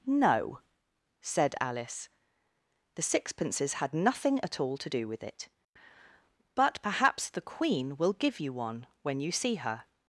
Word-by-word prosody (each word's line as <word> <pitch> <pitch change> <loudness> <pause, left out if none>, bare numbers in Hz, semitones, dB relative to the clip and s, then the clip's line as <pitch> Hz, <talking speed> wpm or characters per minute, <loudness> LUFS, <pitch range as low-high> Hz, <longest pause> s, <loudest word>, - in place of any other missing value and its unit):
No,'' 270 0 +4 0.6
said 145 - +2
Alice," 120 -2 -4 0.9
the - - -5
sixpences 140 0 +1
had 140 0 -3
nothing 265 - +3
at 185 - -5
all 135 0 0
to - - -7
do 115 -4 -2
with 110 - -7
it; - - -10 1.1
but 270 +2 +4
perhaps 215 +6 +4
the - - -6
Queen 145 - -1
will 175 +5 +3
give 280 0 0
you 140 -4 -4
one 115 0 -6 0.2
when 140 -2 -2
you 150 +4 -2
see 230 +6 +1
her." 110 - -5
150 Hz, 150 wpm, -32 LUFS, -, 1.1 s, No